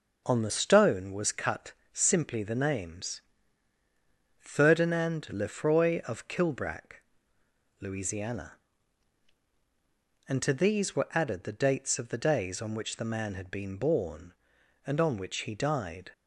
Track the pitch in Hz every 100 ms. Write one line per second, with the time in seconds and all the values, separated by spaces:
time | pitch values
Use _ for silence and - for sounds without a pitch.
0 | _ _ - 123 107 - - 202 202 98
1 | 95 98 104 - - 110 - - _ -
2 | - 180 147 113 101 117 147 127 85 87
3 | - - _ _ _ _ _ _ _ _
4 | _ _ _ _ - - 147 165 170 170
5 | 165 160 - 98 101 - 151 160 170 170
6 | - 117 - - 175 131 87 78 _ -
7 | _ _ _ _ _ _ _ _ 98 95
8 | 95 107 107 117 76 - _ _ _ _
9 | _ _ _ _ _ _ _ _ _ _
10 | _ _ - 131 - 135 196 214 190 -
11 | - 165 143 92 107 104 139 135 - -
12 | 120 117 156 139 92 92 110 110 - -
13 | 113 110 107 95 92 101 98 95 139 151
14 | 85 78 85 _ _ _ _ _ - 147
15 | 165 107 92 - - 107 143 147 92 87
16 | - _